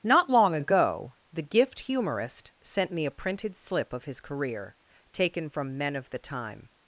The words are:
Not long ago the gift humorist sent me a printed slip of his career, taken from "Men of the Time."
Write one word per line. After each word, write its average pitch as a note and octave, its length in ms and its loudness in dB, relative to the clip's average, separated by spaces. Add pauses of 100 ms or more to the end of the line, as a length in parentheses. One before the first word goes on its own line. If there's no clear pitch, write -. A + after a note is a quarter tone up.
Not D4 260 4
long G#3+ 260 6
ago C#3 580 2 (180)
the D#3+ 120 -6
gift A#3 380 2
humorist D3 800 -4
sent - 300 -2
me E3 140 -2
a C#3 60 -2
printed F#3+ 440 -6
slip - 380 -4
of B2+ 120 -8
his C3+ 140 -6
career, A#2+ 560 -6 (360)
taken E3+ 380 -2
from C3+ 300 -6
"Men C#3+ 200 -2
of B2+ 140 -8
the B2+ 80 -6
Time." A2 520 -8 (160)